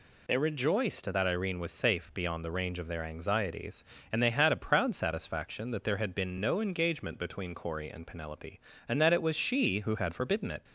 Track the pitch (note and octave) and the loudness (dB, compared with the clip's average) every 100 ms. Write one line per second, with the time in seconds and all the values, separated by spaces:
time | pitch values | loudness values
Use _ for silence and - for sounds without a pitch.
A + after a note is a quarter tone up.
0 | - - - B2+ D#3 D3 C3+ G3+ C4 - | -20 -16 0 2 2 2 2 2 0 -2
1 | - F#2+ F#2 F2+ F#2+ F2+ E2+ - B2 F2 | 0 2 4 2 0 0 -2 2 2 2
2 | - - F2 E2 E2 F2+ F2+ F2+ E2 E2 | -2 -4 -2 -2 -2 0 0 -2 -4 -4
3 | D#2+ D#2+ F2 G#2+ F#2+ E2 E2 - - - | -4 -4 0 2 0 -4 -8 -12 -16 -20
4 | - A2+ A#2+ A#2 D#3 C#3 - D3+ B3 - | -4 2 2 4 4 4 4 4 4 0
5 | F2 D#2+ - D#2+ D#2 - A#2 A#2 - G2+ | 0 -2 -4 -6 -4 -6 -4 -2 0 0
6 | G#2 F2+ F#2 F#2 G#2+ F3+ G#3+ E3 E3+ D#3+ | 0 -2 -2 0 0 0 -2 0 0 0
7 | D#2+ C#2+ E2+ - F2+ E2+ F2 D#2 D2+ E2 | -6 -4 -6 -4 -6 -4 -4 -4 -6 -8
8 | E2 E2+ D2+ D2+ - - - - - B2+ | -10 -8 -8 -8 -12 -14 -20 -18 -2 4
9 | D#3 E3+ D#3+ D3+ - C4 F3 F#2+ G#2 G#2+ | 4 4 2 0 0 2 2 2 0 0
10 | F2+ - - G#3 F#2+ D2+ - | 0 -2 -2 0 -2 -6 -8